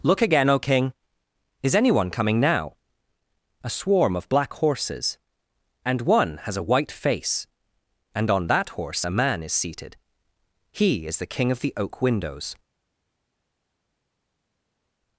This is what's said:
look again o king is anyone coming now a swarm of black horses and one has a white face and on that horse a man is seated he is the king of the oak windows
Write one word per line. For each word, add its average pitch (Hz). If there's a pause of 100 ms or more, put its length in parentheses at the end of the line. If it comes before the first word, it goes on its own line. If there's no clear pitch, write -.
look 175
again 151
o 139
king 131 (680)
is 139
anyone 180
coming 107
now 123 (880)
a 120
swarm 170
of 87
black 139
horses - (680)
and 127
one 123
has 98
a 92
white 127
face - (720)
and 107
on 92
that 165
horse -
a 87
man 104
is 78
seated - (760)
he 131
is 80
the 90
king 123
of 123
the 143
oak -
windows 85 (2750)